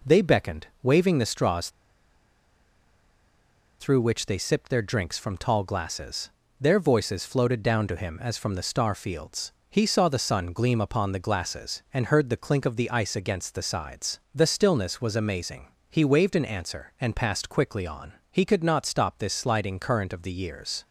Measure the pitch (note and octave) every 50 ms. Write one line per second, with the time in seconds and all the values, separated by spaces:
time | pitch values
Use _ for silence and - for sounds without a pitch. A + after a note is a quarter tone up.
0 | - B2+ D#3 G3+ G3 D3+ C#3 G2+ - - E2 D#2 - - _ _ - B2 C#3 F3
1 | F3 G3 F3 C3+ A2+ - - - C#3 G#2 F2 E2+ - - _ _ _ _ _ _
2 | _ _ _ _ _ _ _ _ _ _ _ _ _ _ _ _ _ _ _ _
3 | _ _ _ _ _ _ _ _ _ _ _ _ _ _ _ _ - - C#3 C3
4 | A2+ A#2 A2 - - - G2+ F#2 - - D#3 - _ - C3 A#2+ G#2+ - - A2
5 | F2+ E2 - - - A2+ F#2+ F2+ - - A2+ G#2+ G2 - G#2 F#2 E2 - - -
6 | D2 - - - - - _ _ _ _ _ _ B2+ D3 F#3+ G#3+ E3 D3+ B2+ G#2+
7 | - - G#2 F2 - - - B2+ B2 A#2+ B2 A2+ G2+ A#2+ A2+ A2 G#2+ F#2+ F2+ E2
8 | - F2 D#2+ E2 - A#2+ A2 - - G#2+ G2 F2+ - - - C#3 A#2 G#2+ F#2+ -
9 | - G#2+ F2 D2+ E2+ - - - - - _ _ _ _ - G3 A3 G3+ - A3
10 | F3+ E3 C3+ A#2+ - - A#2+ G2 F2 F2 F2 - A#2 B2 B2 A2+ G#2 - - A#2
11 | G2+ G2 F#2+ F#2+ - A2 G#2 F#2 - - - - A2+ - - - _ _ - C3+
12 | A#2+ - D3+ D3+ D3 B2 A#2+ - - - D3+ C#3 - C3+ A#2 A2+ A#2+ - A#2+ A#2+
13 | G2+ - - G#2+ F2+ - G2+ F2+ - - _ F#2+ - - - F2 D2+ C#2 - -
14 | - - - - _ _ - C3+ D#3+ D#3 - - G#3+ G3+ F3 B2 F#2 F2+ - -
15 | A#2+ A2+ G2+ A#2 G#2+ G#2 G2 F2 E2+ - - B1+ - - _ _ _ _ - D#3+
16 | D#3 C3+ C#3 D3+ F#3 G3 - F3 C3+ - A2 F#2 F2 - - E2 - - _ _
17 | B2 A#2 G#2+ - B2 G#2+ F#2 - - - - - C3+ - - G#2+ F2+ D#2+ D2+ D2
18 | C#2+ D#2+ - _ _ _ _ - F#3+ - G#3+ F#3 D#3+ E3 D#3+ C#3 - - - -
19 | A2 F#2 - _ A2 F#2+ - - - B2+ A2+ G#2+ F#2+ G2+ F#2+ F2+ - - B2 A2
20 | G2 F#2 - F2 F2+ G2 F2+ F#2 F#2 E2 C#2+ - - - - - - _